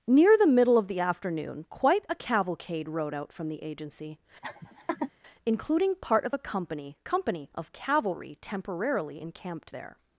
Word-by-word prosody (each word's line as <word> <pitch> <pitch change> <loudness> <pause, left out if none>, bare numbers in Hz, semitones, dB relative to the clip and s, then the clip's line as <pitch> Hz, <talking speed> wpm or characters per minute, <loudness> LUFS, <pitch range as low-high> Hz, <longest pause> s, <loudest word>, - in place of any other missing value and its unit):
Near 315 - +10
the 425 -3 +6
middle 245 -4 +7
of 210 - -2
the 195 -2 -4
afternoon 175 -3 -3
quite 340 +10 +3
a 335 - -1
cavalcade 180 - -2
rode 155 -2 -4
out 145 0 -7
from 165 -3 -7
the 155 -1 -8
agency, 155 0 -7 1.3
including 315 +12 +1
part 220 -10 +2
of 250 +3 -2
a - - 0
company 160 - -7
company 260 - -2
of 165 -1 -10
cavalry 200 - -1
temporarily 190 - -4
encamped 165 +1 -11
there. - - -13
180 Hz, 145 wpm, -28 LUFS, 155-255 Hz, 1.3 s, Near